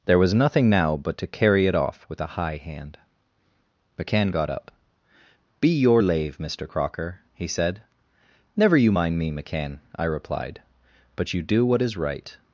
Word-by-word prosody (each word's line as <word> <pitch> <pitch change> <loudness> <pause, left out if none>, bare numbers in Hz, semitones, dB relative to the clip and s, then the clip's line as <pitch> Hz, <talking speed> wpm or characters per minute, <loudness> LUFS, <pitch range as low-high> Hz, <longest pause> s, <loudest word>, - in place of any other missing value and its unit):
There 90 - +6
was 90 +1 +4
nothing 135 +1 +4
now 80 -7 +3
but 70 - -6
to - - -6
carry 100 -3 +4
it 95 - +1
off - - -2
with - - -11
a - - -7
high 80 -3 -4
hand. 75 -2 -13 1.0
McCann 105 -2 0
got 80 -3 -1
up. 70 - -8 0.9
"Be 150 - +4
your 125 -8 +5
lave, 80 - 0
Mister - - -7
Crocker," 85 +4 -5
he 85 - -8
said. 85 +4 -2 0.7
"Never 210 -6 +6
you 115 -6 +5
mind 85 -4 +1
me, 80 -1 -2
McCann," 75 -1 -7
I - - -5
replied, 80 -2 -5 0.5
"but - - -4
you 90 - -3
do 110 +9 +2
what 125 0 +2
is 120 -3 -1
right." 75 -5 -6
90 Hz, 170 wpm, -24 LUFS, 80-110 Hz, 1.0 s, There